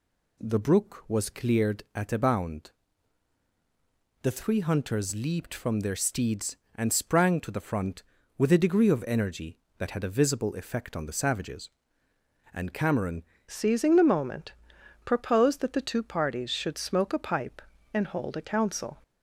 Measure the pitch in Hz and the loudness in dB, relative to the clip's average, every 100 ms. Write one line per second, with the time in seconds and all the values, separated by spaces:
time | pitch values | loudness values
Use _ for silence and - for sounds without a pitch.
0 | _ _ _ _ 113 110 107 190 208 - | _ _ _ _ -2 -2 4 2 2 -20
1 | - 107 - - 120 113 107 104 - - | -4 -2 -2 -4 0 2 2 -2 -8 -8
2 | 104 113 127 113 85 78 - _ _ _ | -4 0 2 0 -2 -8 -14 _ _ _
3 | _ _ _ _ _ _ _ _ _ _ | _ _ _ _ _ _ _ _ _ _
4 | _ _ 131 - - 220 165 156 - 110 | _ _ -4 -2 0 0 2 0 0 -2
5 | 95 101 139 170 - - 123 107 101 95 | -2 -4 -4 -4 -6 -6 -2 0 -2 -2
6 | - - 120 104 - - _ - 113 - | -2 0 0 0 -6 -12 _ -4 -2 -2
7 | - 165 180 170 - 101 - 104 95 - | 2 4 4 2 -4 -10 -4 -2 -2 -6
8 | _ _ _ - 135 175 185 196 220 131 | _ _ _ -2 4 6 6 4 4 4
9 | - 117 101 - 80 - _ _ 95 104 | 0 0 0 -4 -12 -12 _ _ -6 -4
10 | 95 107 143 131 107 101 - 123 - 90 | -4 2 2 2 -2 -4 -6 -8 -6 -8
11 | 78 - 139 110 90 65 - _ _ _ | -6 -2 0 -2 -6 -10 -14 _ _ _
12 | _ _ _ _ _ - 90 - 156 135 | _ _ _ _ _ -8 -8 -2 0 2
13 | 90 85 - _ _ - 214 226 311 339 | 0 -6 -12 _ _ -2 0 2 6 6
14 | 330 170 135 - - - _ - - - | 6 4 0 -8 -14 -20 _ -20 -20 -20
15 | - 240 - 226 254 285 - 277 - 233 | -4 -2 2 4 4 2 -2 -2 -2 -4
16 | 220 170 147 123 120 - 165 151 - 185 | -2 -2 -2 -2 -6 -4 -4 -6 0 0
17 | 196 302 - 156 123 - - _ _ 214 | 2 -2 -2 -2 -2 -12 -20 _ _ -4
18 | 196 175 143 156 - 214 214 - - - | -2 -4 -4 -8 -2 0 0 -2 -10 -12
19 | _ _ | _ _